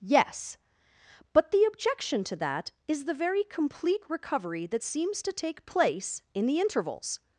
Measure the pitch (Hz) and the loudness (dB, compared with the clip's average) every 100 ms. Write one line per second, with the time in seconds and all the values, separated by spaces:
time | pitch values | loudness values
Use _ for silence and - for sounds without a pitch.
0 | 190 269 - - - - _ _ _ _ | 6 4 4 -4 -14 -16 _ _ _ _
1 | - - - 302 - 403 427 415 453 539 | -20 -20 2 2 4 4 4 4 -2 -2
2 | - 240 190 165 151 139 - _ - 302 | -2 -2 -2 -4 -2 -2 -6 _ -4 -4
3 | 277 277 339 392 415 - 294 - 349 403 | -2 -2 0 0 -2 0 -2 0 0 0
4 | - 320 - 269 175 165 170 226 - 302 | -2 -8 -2 -4 -2 -6 -2 -4 -2 -2
5 | 349 415 - - 320 311 - 359 240 160 | -2 -2 -6 -4 -4 -6 -4 2 2 2
6 | - - _ 196 233 302 415 254 156 101 | -8 -10 _ -2 2 2 2 0 -2 -6
7 | - - _ | -8 -10 _